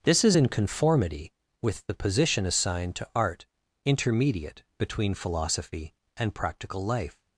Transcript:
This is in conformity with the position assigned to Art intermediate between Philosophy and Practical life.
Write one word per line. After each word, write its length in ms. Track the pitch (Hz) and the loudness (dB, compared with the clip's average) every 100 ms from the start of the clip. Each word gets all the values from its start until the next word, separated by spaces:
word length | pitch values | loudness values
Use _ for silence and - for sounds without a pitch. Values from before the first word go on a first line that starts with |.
This 220 | - 170 | 4 4
is 100 | 226 | 6
in 140 | 175 127 | 6 4
conformity 840 | - 101 - 151 156 87 73 78 _ _ _ | 2 -2 2 4 4 2 -4 -12 _ _ _
with 240 | 117 95 - | -4 -4 -8
the 60 | |
position 520 | 101 101 98 165 - | -4 0 2 2 0
assigned 500 | 92 - 98 87 90 | 0 0 -2 -2 -4
to 140 | - - | -6 -6
Art 320 | 117 101 85 - _ _ _ | -2 -2 -4 -20 _ _ _
intermediate 760 | 139 139 139 113 139 95 76 - _ _ | -2 0 2 2 2 -2 -8 -14 _ _
between 360 | 107 - 101 | -6 -2 -2
Philosophy 800 | 92 92 85 80 - - 82 78 _ _ | -2 -2 -2 -2 -4 -6 -10 -12 _ _
and 180 | - 113 | -6 -6
Practical 520 | - 90 - - 95 | -2 -6 -6 -10 -6
life. 340 | 98 120 80 _ _ | -4 -4 -6 _ _